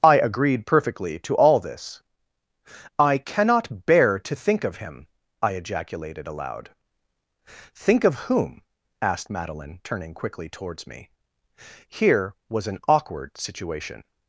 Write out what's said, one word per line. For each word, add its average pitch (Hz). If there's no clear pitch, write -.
I 156
agreed 127
perfectly 101
to -
all 143
this. -
"I 143
cannot 214
bear 131
to -
think 208
of 92
him!" 76
I 107
ejaculated 82
aloud. 69
"Think -
of 160
whom?" 90
asked 95
Madeline, 82
turning 82
quickly -
towards 87
me. 62
Here 110
was 110
an 98
awkward 82
situation. 80